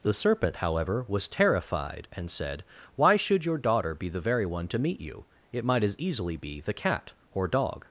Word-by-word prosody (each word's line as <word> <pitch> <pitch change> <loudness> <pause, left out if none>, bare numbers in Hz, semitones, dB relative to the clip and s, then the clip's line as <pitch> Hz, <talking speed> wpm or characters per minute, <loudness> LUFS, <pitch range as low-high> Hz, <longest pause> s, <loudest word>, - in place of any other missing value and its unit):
The 105 - +2
serpent, 215 - +2
however, 85 +8 -1
was 100 -1 0
terrified - - +1
and 85 -1 -8
said, 85 - -4 0.3
"Why - - +8
should 195 -4 +2
your 165 -1 +1
daughter 110 - +1
be 90 +3 -6
the 90 - -5
very 115 0 +1
one 85 -1 -4
to 115 - -1
meet 160 +8 -1
you, - - -12 0.3
it 120 -1 -4
might 125 -2 +3
as 100 +4 0
easily 110 - -2
be 75 -1 -9
the - - -4
cat, - - -2 0.2
or 95 -1 -1
dog?" - - 0
105 Hz, 205 wpm, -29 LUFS, 85-130 Hz, 0.3 s, Why